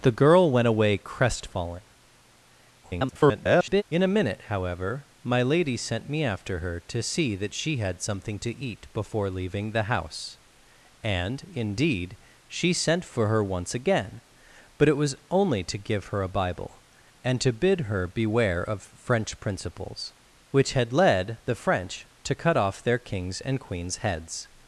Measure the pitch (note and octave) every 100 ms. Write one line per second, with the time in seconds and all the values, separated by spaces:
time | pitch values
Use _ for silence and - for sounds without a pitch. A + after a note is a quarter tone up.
0 | C3+ A2+ C#3 F3+ F3 B2 A#2 A2 G#2+ G2+
1 | - - B2+ - - G2 E2+ F2 - _
2 | _ _ _ _ _ _ _ _ - F2+
3 | B2+ - D3 G#2+ - E3 - G3 - E3
4 | F#3 G3 C3 F#2 - G2+ F2+ F2 F#2 C3+
5 | - _ A#2+ B2 B2 E3 D3+ A#2 - A2+
6 | - D3+ C#3+ F#2+ - F2+ F2 E2+ - A#2+
7 | - - C#3+ F#2+ G#2 - D#3 C#3+ G2 F2+
8 | - G2 - G#2 A#2 A2+ C3 F#2 - A2
9 | G#2 A2 G2 F#2 F#2 G2+ G#2+ A2+ G2+ A2+
10 | D#2+ - - - _ _ _ - - -
11 | A2+ F#2 F2+ C3+ - C#3 G#2+ G2+ D#3+ G2+
12 | F2+ - - - _ - F3 F3 - F3
13 | - - G#2+ A2 G2+ F2+ F2+ B2 D#3 F3+
14 | F#2+ - _ - - - - _ D3 C#3+
15 | D3 - _ F3+ G3 A2 F2 G#2 G2 G#2
16 | - G#2 F#2 G2 F2+ - G1+ - _ -
17 | - _ B2 B2 C3 A2+ F#3 F#3+ A2 G2+
18 | F2+ A#2 A2+ A2+ G#2+ F2 - G2+ - -
19 | - A#2 G#2+ - G#2+ F#2+ F2+ - - -
20 | - - _ - _ C#3 C3+ C3+ A#2 C3+
21 | F#3+ G2 F#2+ A2+ - A2+ - C#3+ F#2 -
22 | - _ - C3 E3+ D3+ G2 - - A#2+
23 | - G2 F2+ F#2 C3+ C3 - F2+ F2 -
24 | A2 D#2+ E2 - - -